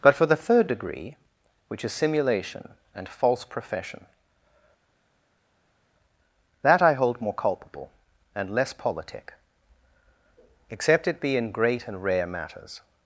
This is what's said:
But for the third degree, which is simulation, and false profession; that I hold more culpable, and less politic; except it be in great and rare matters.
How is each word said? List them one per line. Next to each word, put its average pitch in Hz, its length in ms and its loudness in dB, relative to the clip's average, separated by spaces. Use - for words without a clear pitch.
But 139 140 8
for 170 100 2
the 156 100 4
third 233 320 2
degree, 101 480 -8
which 110 180 -10
is 113 80 -6
simulation, 139 760 -2
and 95 140 -12
false - 380 0
profession; - 640 -10
that 170 180 6
I 165 120 6
hold 123 280 0
more 104 120 -2
culpable, - 580 -6
and 98 160 -6
less 123 240 -2
politic; - 600 -8
except 156 380 2
it 170 140 -2
be 135 160 0
in 113 160 0
great 117 340 0
and 98 160 -10
rare 92 240 0
matters. - 560 -12